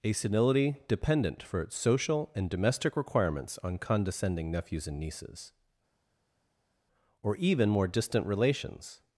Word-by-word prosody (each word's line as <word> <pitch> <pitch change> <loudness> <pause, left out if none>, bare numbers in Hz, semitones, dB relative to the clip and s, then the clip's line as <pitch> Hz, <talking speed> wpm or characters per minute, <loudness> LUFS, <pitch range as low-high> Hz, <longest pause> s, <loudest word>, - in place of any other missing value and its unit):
A 110 - +1
senility 130 +7 +3
dependent 155 -3 0
for - - -4
its - - -8
social 150 +6 +1
and 95 -3 -3
domestic 115 - +1
requirements 90 - -1
on 90 0 -5
condescending 95 -5 -1
nephews 80 -2 -5
and 75 -1 -7
nieces, 80 +1 -10 1.7
or 105 0 -1
even 175 - +3
more 100 -2 +3
distant 115 +3 0
relations! 120 +8 -1
105 Hz, 125 wpm, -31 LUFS, 90-135 Hz, 1.7 s, senility